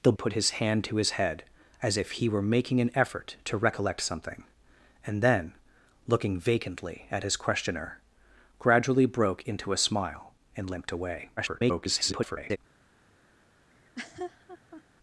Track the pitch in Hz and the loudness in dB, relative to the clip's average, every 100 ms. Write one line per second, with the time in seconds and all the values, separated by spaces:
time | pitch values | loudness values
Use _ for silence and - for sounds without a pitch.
0 | 131 107 117 107 - - 110 110 101 107 | 6 4 -2 0 -2 0 0 0 0 0
1 | 101 - 92 78 - - - - 117 101 | 0 0 -2 -2 -14 -20 -20 -6 -2 -2
2 | 92 - 117 104 101 120 120 127 120 135 | -2 -2 0 2 2 2 4 2 2 2
3 | 123 90 - - - 104 110 - 101 87 | 0 0 -12 -12 -6 0 0 2 -4 -2
4 | - 80 - - - _ _ - - _ | -6 -6 -10 -14 -20 _ _ -20 -20 _
5 | - 104 120 107 80 - _ _ _ _ | -6 2 4 4 0 -16 _ _ _ _
6 | - 117 107 92 120 117 101 87 87 85 | 0 2 2 0 2 0 -2 -8 -10 -12
7 | - 98 98 - - 101 - 82 82 - | -6 -4 -2 -2 0 0 -2 -4 -8 -12
8 | _ _ _ - _ _ 127 120 117 127 | _ _ _ -20 _ _ 6 6 6 4
9 | 127 117 104 90 - 104 - 92 - 107 | 4 4 2 2 -6 -6 -2 0 2 0
10 | 90 - - _ _ - 95 90 - 87 | -2 -8 -18 _ _ -8 -6 -6 -6 -6
11 | 90 82 - - - - 120 87 92 - | -4 -6 -8 -8 -6 0 0 0 -2 -2
12 | - - 120 - - 104 _ _ _ _ | -2 -2 -4 -6 -6 -6 _ _ _ _
13 | _ _ _ _ _ _ _ _ _ - | _ _ _ _ _ _ _ _ _ -16
14 | - - 359 _ - 349 _ 320 _ _ | -16 -10 -12 _ -20 -20 _ -20 _ _